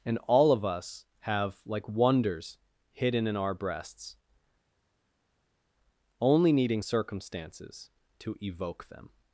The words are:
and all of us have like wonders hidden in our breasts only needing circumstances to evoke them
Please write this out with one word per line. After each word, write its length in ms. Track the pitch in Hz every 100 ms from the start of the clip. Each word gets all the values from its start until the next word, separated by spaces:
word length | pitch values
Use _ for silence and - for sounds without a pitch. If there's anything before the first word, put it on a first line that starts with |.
and 120 | - 113 -
all 240 | 123 151
of 140 | 120
us 400 | 98 87 - - _ _
have 360 | - 104 101 -
like 220 | - 107 104
wonders 680 | 107 123 131 107 82 - - _ _ _
hidden 360 | - 123 120 110
in 80 |
our 180 | 104 98
breasts 640 | 92 95 80 - - - - _ _ _ _ _ _ _ _ _ _ _ _ _ _ _ _ _ _ _ _
only 320 | 123 151 170
needing 300 | 143 123 110
circumstances 1120 | - 113 - 98 - 90 80 - - - - _ _ _
to 160 | - -
evoke 480 | 101 85 90 - -
them 220 | - - _ _